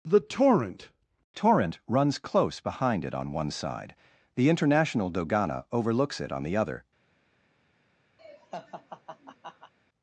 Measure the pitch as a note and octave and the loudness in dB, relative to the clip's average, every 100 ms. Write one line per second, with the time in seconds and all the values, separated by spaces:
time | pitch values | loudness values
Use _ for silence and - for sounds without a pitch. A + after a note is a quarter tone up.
0 | D#3+ G3+ G3+ - C4+ G3 G#2 - - _ | 4 2 2 4 6 6 2 -8 -20 _
1 | _ _ _ - G#3+ F#3+ F2 - - A#2+ | _ _ _ 0 4 4 2 -4 -2 2
2 | C#3+ C3 - G3+ G#2 - F#2 - C3 G2+ | 2 0 0 0 0 -2 -8 -2 -2 0
3 | C#2 C2 C#2 D2+ D2+ - C#2+ A1+ G1+ - | -4 -6 -6 -4 -4 -4 -8 -8 -12 -20
4 | _ _ _ - C3+ E3 D3+ D3 D#3 A#2+ | _ _ _ 0 2 4 4 4 2 0
5 | F2+ F2 E2 G#2 F#2 C2 - A#2+ A2+ A#2 | -2 -2 0 0 0 -4 -4 -4 -2 -2
6 | C#3+ - C2+ C2+ D2 G2+ F2+ B1 _ _ | -4 -6 -8 -6 -4 -2 -4 -6 _ _
7 | _ _ _ _ _ _ _ _ _ _ | _ _ _ _ _ _ _ _ _ _
8 | _ _ E5 - _ E3+ - E3 _ - | _ _ -20 -20 _ -14 -12 -16 _ -20
9 | - D#3+ C#4 - E3 - D#3+ _ _ _ | -18 -20 -20 -18 -20 -20 -20 _ _ _